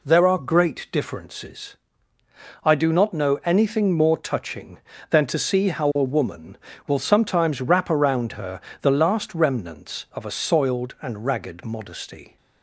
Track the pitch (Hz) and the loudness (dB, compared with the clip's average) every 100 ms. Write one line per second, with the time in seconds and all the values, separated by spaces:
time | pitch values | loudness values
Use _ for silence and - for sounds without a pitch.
0 | 139 170 185 185 131 170 175 - - 156 | 4 6 6 2 2 4 4 -2 -4 -4
1 | - 104 85 - - - - - _ _ | -4 -10 -10 -14 -14 -14 -18 -20 _ _
2 | _ _ _ _ - - 156 151 160 165 | _ _ _ _ -20 -4 2 2 4 2
3 | 214 156 143 143 175 185 220 220 202 165 | 2 2 0 0 2 2 2 2 0 2
4 | 160 160 - 131 - - - 90 _ - | 2 2 -2 -4 -4 -12 -12 -20 _ -20
5 | - 156 147 - - 196 202 151 147 147 | 2 2 2 -2 0 0 0 0 0 0
6 | 135 147 120 - 80 92 - - - 139 | 0 0 0 -4 -16 -18 -20 -18 -4 -4
7 | - 214 226 175 165 131 131 180 - 151 | 2 2 2 0 0 -2 0 0 2 2
8 | 143 127 120 - 95 92 - - 143 139 | 2 2 -2 -6 -8 -8 -14 -2 0 4
9 | 165 214 - 160 151 127 85 85 - - | 2 0 -4 0 0 0 -6 -12 -14 -14
10 | - - 107 - - 160 135 123 123 - | -12 -10 -10 -8 0 2 2 -2 -6 -8
11 | 139 104 120 117 95 85 117 113 98 85 | -8 -6 -4 -4 -6 -10 -8 -8 -10 -14
12 | - - - _ _ _ | -14 -16 -20 _ _ _